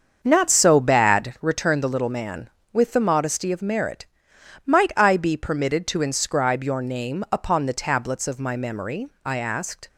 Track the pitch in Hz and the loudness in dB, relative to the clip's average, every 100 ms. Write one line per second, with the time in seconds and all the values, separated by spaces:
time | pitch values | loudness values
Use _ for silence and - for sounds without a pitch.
0 | _ _ 254 339 359 - 180 151 131 127 | _ _ 2 2 4 4 6 6 6 6
1 | 107 101 110 - 156 156 175 147 135 131 | 6 4 2 -4 -4 0 0 0 0 -2
2 | 120 123 110 90 117 _ _ 214 240 247 | -2 -4 -6 -10 -12 _ _ 0 0 2
3 | 208 156 151 - 185 180 196 220 110 - | 2 2 0 -4 -4 -4 -4 -4 -4 -8
4 | - _ _ _ - - - 320 403 - | -20 _ _ _ -20 -12 0 2 2 4
5 | 208 190 165 156 - 151 139 156 175 170 | 4 4 0 -2 -4 -2 0 -2 -2 -4
6 | 143 131 - 151 127 127 135 131 127 123 | -2 -4 -2 0 0 0 -2 -4 -4 -6
7 | 120 156 220 196 - 170 135 123 - 131 | -6 -6 -4 -6 -2 0 0 -4 -2 -2
8 | 123 131 - 127 135 123 123 110 98 156 | -2 -6 -6 -6 -6 -6 -6 -6 -8 -8
9 | 247 _ 135 127 117 113 - - - | -10 _ -8 -6 -4 -6 -8 -14 -20